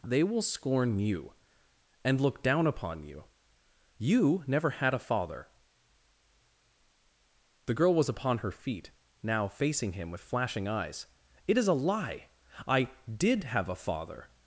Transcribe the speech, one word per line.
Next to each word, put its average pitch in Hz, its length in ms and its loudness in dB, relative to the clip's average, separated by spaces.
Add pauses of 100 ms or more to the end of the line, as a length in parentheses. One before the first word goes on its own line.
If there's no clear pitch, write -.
They 127 200 4
will 214 180 0
scorn 127 580 0
you 98 360 -2 (680)
and 131 160 2
look 139 240 0
down 151 240 2
upon 82 360 -4
you. 73 200 -14 (760)
You 170 500 4
never 143 240 2
had 131 240 0
a 120 40 -4
father" 90 500 -4 (2250)
The 120 80 0
girl 170 200 4
was 156 160 4
upon 123 300 -2
her 104 120 -4
feet, - 420 -8 (300)
now, 110 280 0
facing 135 440 -2
him 85 180 -8
with 87 80 -10
flashing 120 480 -4
eyes: 101 380 -4 (420)
"It 220 100 4
is 220 100 2
a 180 60 4
lie! 143 540 -2 (400)
I 131 220 2 (220)
did 202 320 2
have 107 240 -2
a 92 60 -4
father! 80 560 -6 (160)